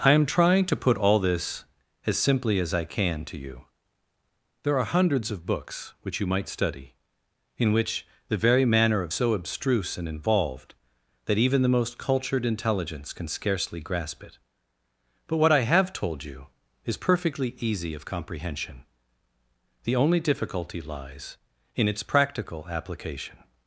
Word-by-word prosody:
I 135 - +9
am 150 0 +6
trying 175 +6 +5
to 175 -5 +1
put 125 -2 +2
all 105 +1 +5
this 90 -2 -1 0.4
as - - +2
simply 125 -7 +2
as 90 -3 -1
I 85 -2 0
can 85 -2 -1
to 80 - -9
you, 65 -3 -11 1.0
there 145 -1 +2
are 130 - +2
hundreds 160 - +2
of 95 -6 -7
books - - -5
which - - -4
you 100 - -1
might 95 +1 -1
study, 70 0 -4 0.6
in 110 -3 +3
which 115 +1 0 0.2
the - - 0
very 125 +4 +5
manner 110 -4 +4
of 80 -2 -5
so 115 +8 +1
abstruse 100 +2 -1
and 85 -2 -5
involved 80 -3 -1 0.5
that 105 - +2
even 130 +3 +4
the 125 0 +4
most 120 0 -1
cultured 135 -2 0
intelligence 95 -10 -2
can 85 - -8
scarcely 85 0 -2
grasp 80 -2 -5
it, - - -17 0.9
but 160 - -1
what 160 +1 +6
I 150 -4 +6
have 185 +10 +4
told 80 - -4
you 70 -1 -12 0.4
is - - -3
perfectly 160 -9 +1
easy 95 -9 -2
of 75 - -11
comprehension, 65 0 -7 1.0
the 125 - +1
only 160 +7 +4
difficulty 90 - -2
lies 70 -2 -10 0.4
in 105 - +2
its 105 -1 -2
practical 110 - 0
application. 80 -3 -7
110 Hz, 155 wpm, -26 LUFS, 85-130 Hz, 1.0 s, I